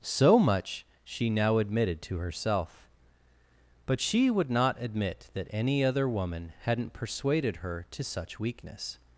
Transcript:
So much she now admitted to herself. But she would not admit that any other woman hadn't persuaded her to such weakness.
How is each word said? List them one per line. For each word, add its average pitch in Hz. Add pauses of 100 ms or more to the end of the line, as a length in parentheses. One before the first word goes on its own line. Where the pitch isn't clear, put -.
So 175
much 104 (180)
she -
now 107
admitted 104
to 92
herself. 87 (1160)
But 131
she 254
would 190
not 123
admit 107
that 95
any 135
other 135
woman 87
hadn't 120
persuaded 139
her 85
to -
such -
weakness. - (180)